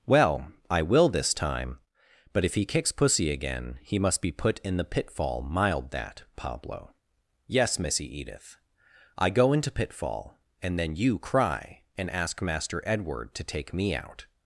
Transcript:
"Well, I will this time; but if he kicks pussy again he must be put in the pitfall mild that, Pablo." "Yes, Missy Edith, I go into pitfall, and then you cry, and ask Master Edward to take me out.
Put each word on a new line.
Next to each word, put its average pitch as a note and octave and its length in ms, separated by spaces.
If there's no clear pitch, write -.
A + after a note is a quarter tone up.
"Well, F2+ 460
I F2 120
will C3 280
this D#2+ 240
time; B1+ 460
but F#2 100
if F2+ 120
he G#2 100
kicks - 260
pussy A2 380
again B1+ 520
he - 180
must F#2+ 220
be F2 100
put - 280
in F#2 180
the F2 60
pitfall C2 580
mild D2+ 500
that, - 320
Pablo." - 580
"Yes, B2 300
Missy D2+ 280
Edith, - 380
I F#2 120
go B2 240
into D3 160
pitfall, - 680
and F2+ 180
then D#2+ 160
you A2 240
cry, - 640
and F#2 120
ask E2+ 320
Master E2+ 440
Edward D#2 500
to - 80
take - 300
me F#2 220
out. - 300